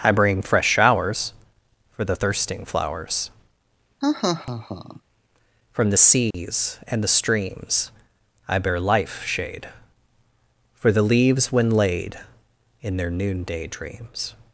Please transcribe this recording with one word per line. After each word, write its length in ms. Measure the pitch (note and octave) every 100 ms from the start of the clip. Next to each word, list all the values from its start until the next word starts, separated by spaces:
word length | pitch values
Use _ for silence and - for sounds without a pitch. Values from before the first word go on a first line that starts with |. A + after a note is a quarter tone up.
I 80 | A2+
bring 300 | G#2 G#2 F#2+
fresh 260 | - G2 -
showers 640 | - A2+ G#2+ F2 A2+ - - _ _ _ _ _
for 120 | -
the 120 | G2+
thirsting 520 | F2+ G2+ G2 - F#2
flowers, 640 | - E2 D#2+ E2 - - - _ _ _ _ _ _ _ C#4+ D4 F#3+ E3 - A#2 - F2+ - - _ _ _ _ _ _ _
From 180 | - G#2+
the 60 | G2+
seas 800 | - C3 A#2 F2+ F#2+ - - - -
and 140 | A#2
the 60 | G#2
streams; 800 | - - A2 F#2+ - - - - - _ _ _ _ -
I 120 | F#2+
bear 200 | F#2+ F2
life 440 | F#2 G#2+ F2 - -
shade 440 | - F2 - - - - _ _ _ _ _ _ _ _ _
for 140 | A#2+
the 100 | G#2+
leaves 500 | G#2+ A#2+ B2+ C3 -
when 200 | B2 A#2
laid 480 | A2 G2+ F2 F#2+ - - _ _ _ _ _
In 120 | G#2+ F#2
their 140 | F2
noonday 560 | F2 G2+ F#2 F2 E2 D#2+
dreams. 680 | - D2+ A2+ A#2 - - - -